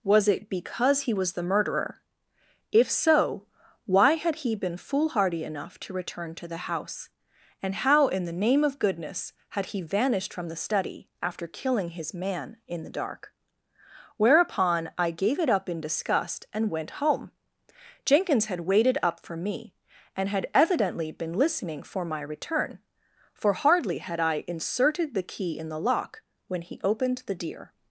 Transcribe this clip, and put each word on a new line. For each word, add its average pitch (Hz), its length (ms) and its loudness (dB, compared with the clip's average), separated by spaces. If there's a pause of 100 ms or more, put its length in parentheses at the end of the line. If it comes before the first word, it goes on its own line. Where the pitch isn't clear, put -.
Was 202 240 4
it 196 220 0
because 247 520 0
he 233 120 -2
was 190 200 -2
the 175 100 -4
murderer? 175 580 -2 (720)
If 240 180 6
so, 196 560 2 (400)
why 202 280 6
had 320 240 0
he 226 180 -2
been 180 220 -4
foolhardy 196 680 0
enough 151 360 -8
to - 140 -12
return 175 420 -6
to 190 120 -12
the 165 180 -8
house, - 440 -8 (520)
and 190 140 -2
how 285 320 4
in 185 180 0
the 170 80 -4
name 233 300 4
of 285 160 0
goodness 170 540 -2 (160)
had - 180 -4
he 196 140 -4
vanished 202 520 0
from 175 160 -6
the 165 60 -8
study - 520 -2 (140)
after 175 240 -4
killing 202 440 -2
his 165 240 -8
man 175 440 -6 (100)
in 170 160 -6
the - 60 -10
dark! - 440 -8 (840)
Whereupon 208 800 4
I 170 140 2
gave 202 280 0
it 311 100 2
up 196 200 0
in 165 120 -4
disgust - 720 -2
and 214 200 -2
went 160 300 -6
home. 285 300 0 (760)
Jenkins 294 400 4
had 175 160 -4
waited 214 420 4
up 175 160 0
for - 180 -10
me 180 360 -6 (420)
and 196 140 -2
had 196 240 -2
evidently 214 580 2
been 165 220 -6
listening 180 500 -2
for 180 220 -6
my 156 160 -4
return, 151 580 -4 (540)
for 208 200 2
hardly 254 460 2
had 170 200 -6
I 160 280 0
inserted 269 680 -2
the 196 100 0
key 175 360 -6
in 160 100 -6
the 156 100 -6
lock 185 440 -2 (240)
when 175 160 -4
he - 200 -12
opened 240 440 0
the 190 80 -4
deer. 170 360 -8 (180)